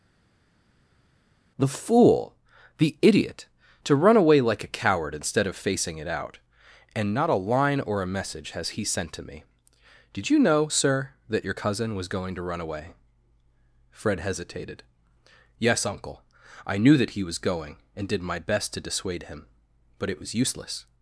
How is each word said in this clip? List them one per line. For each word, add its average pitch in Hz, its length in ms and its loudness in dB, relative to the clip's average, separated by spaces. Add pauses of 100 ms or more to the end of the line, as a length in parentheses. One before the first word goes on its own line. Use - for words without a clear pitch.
(1600)
"The 131 120 2
fool! 160 680 4 (420)
the 151 220 2
idiot! - 460 4 (380)
to - 100 4
run 185 220 6
away 156 240 8
like 113 240 0
a - 100 -12
coward 85 400 0
instead 98 320 -2
of 90 80 -4
facing 90 440 -4
it 78 100 -10
out; 73 300 -8 (580)
and 104 160 -2
not 143 160 0
a 110 160 0
line 139 360 0
or 101 200 -2
a 92 120 -4
message 92 400 -8
has 85 180 -8
he 107 140 -8
sent 90 280 -6
to 82 100 -14
me. 76 220 -16 (720)
Did 101 160 -8
you 302 80 4
know, 156 320 4
sir, 135 420 0 (180)
that 107 140 -2
your 98 120 -6
cousin 107 420 -4
was 92 120 -6
going 92 280 -6
to 90 80 -8
run 87 180 -6
away?" 80 320 -10 (1000)
Fred 98 300 -4
hesitated. - 640 -10 (760)
"Yes, 113 280 0
uncle, 87 360 -10 (440)
I 95 100 -4
knew 135 220 8
that 113 140 0
he 98 120 -6
was 85 140 -8
going, 82 400 -4 (180)
and 98 140 -8
did 98 120 -2
my 87 160 -6
best 104 360 -4
to 90 80 -10
dissuade 87 420 -8
him, - 220 -16 (520)
but 95 120 -4
it 95 100 -8
was - 140 -12
useless." 110 500 -4 (180)